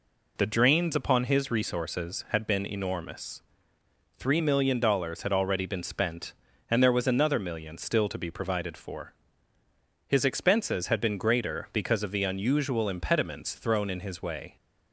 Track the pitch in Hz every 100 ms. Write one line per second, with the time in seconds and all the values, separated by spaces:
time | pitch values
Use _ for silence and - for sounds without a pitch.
0 | _ _ _ - 104 117 123 160 175 151
1 | - 127 120 139 135 113 - 87 80 -
2 | 85 90 - 107 110 98 98 101 95 90
3 | 80 78 - - _ _ _ _ _ _
4 | _ _ 127 156 156 139 135 123 113 101
5 | 85 82 101 95 95 95 92 92 - -
6 | 90 82 - - _ _ _ 117 127 123
7 | 123 123 151 131 92 82 78 78 - 113
8 | 104 90 85 - 92 90 85 78 - 78
9 | - _ _ _ _ _ _ _ _ _
10 | _ 139 135 - - 220 - 98 - 110
11 | 113 101 104 123 90 78 - 110 - 110
12 | 98 98 95 95 107 147 139 117 107 90
13 | - 165 90 73 - - 117 107 101 90
14 | 98 90 87 78 - _ _ _ _